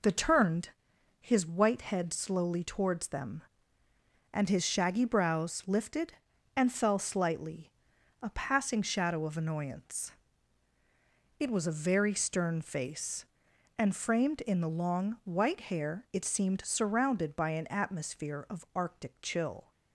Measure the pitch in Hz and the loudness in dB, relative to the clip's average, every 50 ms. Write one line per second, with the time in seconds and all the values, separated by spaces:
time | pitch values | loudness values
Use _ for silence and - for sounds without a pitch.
0 | - 208 180 - - - 320 302 220 170 160 170 - - - _ _ _ _ _ | 2 2 2 2 4 6 6 6 6 4 2 -2 -4 -6 -16 _ _ _ _ _
1 | _ _ _ _ - - 240 202 170 160 170 180 214 220 254 - - - 208 185 | _ _ _ _ 0 2 2 2 2 0 2 4 4 4 4 0 -6 -4 -2 -2
2 | 175 170 - - - - 190 185 175 175 175 175 170 - - - 196 185 180 170 | -2 -2 -4 -6 -4 -2 0 0 0 0 0 -2 -4 -4 -2 0 0 0 0 -2
3 | - - - - 139 110 107 156 - _ _ _ _ _ _ _ _ _ _ _ | -4 -6 -6 -8 -6 -8 -10 -12 -14 _ _ _ _ _ _ _ _ _ _ _
4 | _ _ _ _ _ _ - 202 202 170 202 180 - - - 214 175 180 185 226 | _ _ _ _ _ _ 0 0 2 4 4 2 2 2 2 2 2 2 2 2
5 | 254 226 - 208 180 165 165 160 160 170 - - - 190 190 208 202 - - 302 | 0 4 4 4 4 4 2 0 0 -2 -6 -8 -2 0 0 0 0 0 -4 -4
6 | 330 - - - _ _ _ _ _ _ _ 269 254 247 - - 247 214 202 196 | -4 -4 -8 -20 _ _ _ _ _ _ _ 2 2 2 2 2 2 2 2 2
7 | - - - 196 180 165 160 151 - 160 160 165 160 _ _ _ _ _ _ _ | -2 -2 0 0 2 2 0 -2 -6 -10 -10 -12 -16 _ _ _ _ _ _ _
8 | _ _ _ _ - 202 - - - - 269 277 269 - 247 214 190 - - 202 | _ _ _ _ -10 -8 -6 -6 -2 2 0 2 2 2 0 0 0 0 0 0
9 | 175 170 170 160 156 156 151 165 160 160 156 151 147 135 120 - - - - - | 0 0 0 -2 -4 -4 -4 -4 -2 -2 -2 -2 -4 -6 -8 -10 -12 -10 -8 -8
10 | - - - _ _ _ _ _ _ _ _ _ _ _ _ _ _ _ _ _ | -8 -8 -12 _ _ _ _ _ _ _ _ _ _ _ _ _ _ _ _ _
11 | _ _ _ _ _ _ _ _ 294 254 226 190 151 170 156 156 151 180 185 196 | _ _ _ _ _ _ _ _ -2 0 0 0 2 0 -2 0 2 4 4 6
12 | 208 208 202 - - - - 185 175 165 165 160 - - - 147 127 131 156 - | 4 4 2 0 -2 0 0 0 0 0 0 -2 -4 -4 -4 -4 -4 -4 -6 -8
13 | - - - - - _ _ _ _ _ _ _ _ _ _ - 220 202 185 - | -8 -8 -8 -10 -12 _ _ _ _ _ _ _ _ _ _ 0 2 2 2 0
14 | - - 226 233 254 285 311 - - - 190 175 170 160 160 165 175 180 175 180 | 0 2 4 4 4 2 0 -2 -2 0 0 0 0 0 -2 -2 0 0 0 0
15 | 190 208 226 - _ 196 170 180 214 269 240 - - - 190 160 147 151 160 202 | -2 -2 -6 -6 _ -4 0 2 2 2 0 -4 -6 -4 -4 -2 -2 -2 -4 -6
16 | - _ - 185 - - - - 196 190 190 185 - - - - 226 202 208 233 | -10 _ -6 -4 -4 -2 -2 0 0 0 0 -2 -2 -4 0 0 0 2 2 2
17 | 262 277 254 185 170 147 - - 160 160 156 160 160 - - 202 202 - 196 160 | 2 2 2 0 -2 -4 -2 -2 -2 0 -2 -4 -4 -4 -2 -2 -2 -2 -4 -6
18 | 156 - - - 156 147 147 147 - - - 165 - _ _ 185 - - - _ | -6 -8 -8 -8 -8 -6 -6 -8 -8 -8 -10 -10 -10 _ _ -2 -2 -2 -4 _
19 | - - _ _ - - - 175 165 135 85 - - _ _ _ _ _ | -14 -14 _ _ -8 -4 -2 -2 -2 -2 -6 -10 -16 _ _ _ _ _